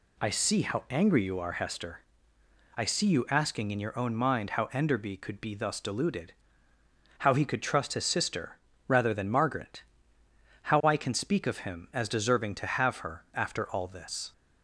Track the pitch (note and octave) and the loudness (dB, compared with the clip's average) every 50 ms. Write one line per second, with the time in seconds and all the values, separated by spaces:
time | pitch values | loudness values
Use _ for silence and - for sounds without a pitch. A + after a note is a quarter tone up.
0 | _ _ _ _ - G#2+ - - - - G#3 G3+ A#2 - - A2+ - - B2+ D3 | _ _ _ _ -2 -2 0 0 2 2 2 2 2 0 -2 -4 -4 -2 0 2
1 | G3+ A3 F3 A#2+ F#2+ F#2 F#2 F2+ F2 F2 E2+ - F#2+ F2 - - - E2+ E2+ - | 4 6 6 4 4 2 -2 -2 -2 -4 -2 -4 -4 -4 -4 -8 -8 -10 -10 -14
2 | _ _ _ _ _ _ _ _ _ _ _ _ _ _ - - A2+ - - - | _ _ _ _ _ _ _ _ _ _ _ _ _ _ -6 -4 -2 -2 0 2
3 | G#3 G#3 F3 B2+ A#2 - C#3 D3 D3+ - - - G#2+ G2+ G#2 G2+ G2+ G#2+ - A#2+ | 4 4 4 4 4 4 2 2 2 2 -2 -4 -4 -2 -2 -4 -4 -4 -4 -2
4 | B2 A#2+ A2+ A2+ B2 C3+ C3 A#2 G#2 F#2+ - - A2 - - C3 D#3 D3+ C3+ G#2+ | -2 -2 0 0 2 2 2 0 -2 -2 -2 -2 -2 0 0 -2 2 2 0 0
5 | G#2 G2+ G2 F2+ - - G#2 G2+ - A2 G#2 G2+ A2 G2+ F#2+ - - G#2 G2+ A2 | 0 -6 -8 -8 -10 -12 -10 -8 -8 -8 -6 -4 -4 -6 -6 -6 -6 -6 -2 -2
6 | D3+ F3 B2+ F2 E2 - - _ _ _ _ _ _ _ _ _ _ _ _ _ | -2 -2 -2 -6 -10 -12 -20 _ _ _ _ _ _ _ _ _ _ _ _ _
7 | _ _ _ _ - C#3 B2+ C#3 D3+ - - A2 - - - C#3+ C3 - - A#2+ | _ _ _ _ 4 4 4 4 2 2 0 -4 -2 2 2 2 0 0 -4 -4
8 | - - - F3+ E3 - - F2 E2 - - _ _ _ _ _ _ - C3 B2 | -2 0 0 0 0 0 -4 -6 -8 -10 -16 _ _ _ _ _ _ 2 2 4
9 | A#2 A#2 G#2+ G#2 G2 G2 A2+ C3+ D#3 C#3+ - E2 - - - - - _ _ _ | 4 4 0 0 -2 0 2 2 2 2 0 -6 -10 -10 -18 -20 -20 _ _ _
10 | _ _ _ _ _ _ _ _ _ _ - _ - - D3+ D3 D3 D#3 D3+ D3 | _ _ _ _ _ _ _ _ _ _ -20 _ 0 2 2 6 6 4 4 4
11 | - C3 A2+ - - - G3+ G3 - B2+ G#2+ - - G2+ F2+ E2+ F2 - - B2+ | 0 -2 -2 -2 0 0 0 0 0 -2 -4 -4 -8 -8 -8 -10 -12 -8 -4 -4
12 | A#2 G#2 - A2+ G#2 A#2+ B2+ A2 A2 G#2 F#2+ - - - - - C3 B2+ - - | -4 0 -2 0 4 4 2 2 2 -4 -6 -6 -6 -4 0 0 0 0 0 -2
13 | - E2+ E2 - _ _ - A#2 A2 - - - G2+ - - G2 F2+ F#2 F#2+ F2+ | -10 -10 -10 -10 _ _ -4 -4 -4 -2 -2 -4 -4 -2 -2 -4 -4 -4 -10 -16
14 | D#2+ - - - - - _ _ _ _ _ _ | -12 -10 -10 -10 -10 -12 _ _ _ _ _ _